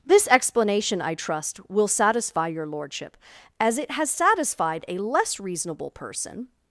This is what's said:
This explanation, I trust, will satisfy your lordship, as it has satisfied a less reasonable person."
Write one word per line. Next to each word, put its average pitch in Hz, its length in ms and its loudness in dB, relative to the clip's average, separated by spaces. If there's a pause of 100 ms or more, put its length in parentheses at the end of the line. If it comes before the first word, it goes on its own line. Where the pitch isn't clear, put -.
This 403 220 6
explanation, 208 720 2
I 160 140 -2
trust, - 440 -6 (100)
will 208 180 4
satisfy 208 600 2
your 160 180 -6
lordship, 147 520 -10 (420)
as 226 180 2
it 294 140 -6
has 285 180 -2
satisfied 294 800 0
a 180 120 -8
less 269 400 -2
reasonable 170 520 -6
person." - 560 -10 (240)